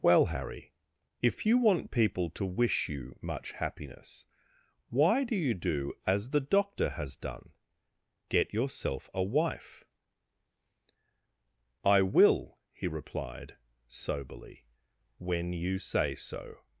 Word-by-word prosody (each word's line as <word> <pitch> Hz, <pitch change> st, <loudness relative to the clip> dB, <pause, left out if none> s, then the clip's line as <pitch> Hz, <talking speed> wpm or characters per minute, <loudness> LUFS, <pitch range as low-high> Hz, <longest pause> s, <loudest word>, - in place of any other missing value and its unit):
"Well, -, -, +6 dB
Harry, -, -, -6 dB, 0.5 s
if -, -, +1 dB
you 230 Hz, +3 st, +6 dB
want 210 Hz, -8 st, +3 dB
people 95 Hz, -, +1 dB
to 100 Hz, -, -3 dB
wish 105 Hz, +6 st, +1 dB
you 65 Hz, -4 st, -7 dB
much -, -, -5 dB
happiness, 70 Hz, -3 st, -7 dB, 0.6 s
why 170 Hz, -, +4 dB
do 240 Hz, -3 st, -2 dB
you 150 Hz, -, +1 dB
do 80 Hz, -7 st, -2 dB
as 100 Hz, +6 st, +1 dB
the 150 Hz, -, +4 dB
doctor 200 Hz, +8 st, +1 dB
has 75 Hz, -4 st, -6 dB
done, -, -, -9 dB, 0.8 s
get -, -, +2 dB
yourself 115 Hz, -, -1 dB
a 95 Hz, -, -1 dB
wife?" 145 Hz, -, -1 dB, 2.0 s
"I 100 Hz, 0 st, +6 dB
will," 95 Hz, 0 st, +4 dB
he -, -, -4 dB
replied, 60 Hz, +1 st, -7 dB, 0.3 s
soberly, 65 Hz, 0 st, -5 dB, 0.5 s
"when 90 Hz, -1 st, -2 dB
you 90 Hz, +2 st, -1 dB
say 95 Hz, -, 0 dB
so." -, -, -3 dB
95 Hz, 120 wpm, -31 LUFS, -, 2.0 s, Well